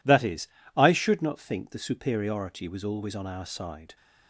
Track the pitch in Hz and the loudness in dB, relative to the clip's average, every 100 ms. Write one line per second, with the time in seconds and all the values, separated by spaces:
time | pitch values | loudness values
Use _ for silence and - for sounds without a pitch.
0 | 131 139 117 82 - _ - - 139 175 | 8 6 6 -6 -12 _ -6 6 6 6
1 | - 208 156 - - 98 - - - 127 | 2 2 0 -4 -6 -6 -6 -12 -8 -4
2 | 139 113 104 104 95 - 90 92 104 107 | -2 -2 -2 -4 -6 -10 -10 -6 -6 -6
3 | 104 101 95 92 90 - 90 78 82 - | -6 -8 -8 -10 -10 -10 -10 -10 -18 -20
4 | _ _ | _ _